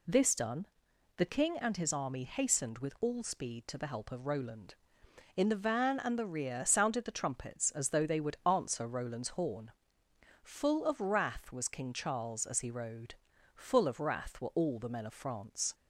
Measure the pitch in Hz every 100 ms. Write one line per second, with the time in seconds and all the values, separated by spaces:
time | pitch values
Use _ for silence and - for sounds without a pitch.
0 | - 233 269 - 113 135 202 _ _ _
1 | _ - 175 - 320 339 233 180 170 147
2 | 135 131 127 - 269 - 120 113 139 -
3 | 233 240 220 - 127 117 - 135 147 120
4 | - 123 135 147 120 113 90 - _ _
5 | - - - - 202 214 214 226 262 269
6 | - 240 214 160 135 123 - - 214 233
7 | - - 165 127 - - - 151 135 151
8 | 156 156 147 - 180 185 - - 127 123
9 | 123 117 123 - 165 113 113 - _ _
10 | _ _ - - - - 285 311 311 277
11 | 196 208 147 - - - - - 131 123
12 | 160 127 113 110 - - 120 120 117 113
13 | 120 - _ _ - - - 254 165 117
14 | 151 117 - - 127 - 160 117 117 120
15 | 110 - 139 113 107 - - -